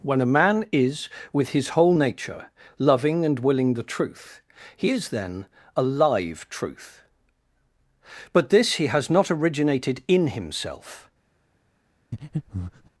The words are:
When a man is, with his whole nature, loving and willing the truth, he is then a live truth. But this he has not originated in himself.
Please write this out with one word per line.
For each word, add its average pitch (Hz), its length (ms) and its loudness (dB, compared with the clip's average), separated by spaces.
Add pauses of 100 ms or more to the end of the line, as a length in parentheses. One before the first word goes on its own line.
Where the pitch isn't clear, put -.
When 135 180 0
a 127 40 2
man 185 460 4
is, 139 380 0 (220)
with 143 180 0
his 139 200 -2
whole 175 240 4
nature, 123 600 -2 (260)
loving 147 480 2
and 147 160 -2
willing 131 320 2
the 113 100 -4
truth, - 580 -8 (360)
he 202 140 0
is 262 180 -4
then 95 380 -8 (280)
a - 60 0
live 131 680 0
truth. - 540 -12 (1300)
But - 200 2
this 226 240 4
he 156 120 -2
has 139 220 0
not 185 220 2
originated 147 760 0
in 180 220 2
himself. - 800 -10 (1900)